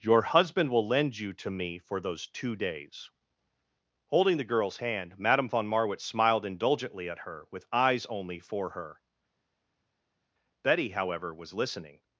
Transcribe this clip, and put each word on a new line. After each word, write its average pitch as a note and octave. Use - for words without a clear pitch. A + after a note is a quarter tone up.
Your A2
husband E3
will A#2
lend B2
you G2+
to -
me F2+
for F#2+
those F2
two A#2+
days." E2
Holding F3+
the A#2+
girl's G#2+
hand G2+
Madame B2
von A2+
Marwitz G#2+
smiled A2+
indulgently G2+
at E2+
her, D#2+
with F#2
eyes B2+
only F#2
for F#2+
her. D#2+
Betty, C#3+
however, F2
was E2
listening. F#2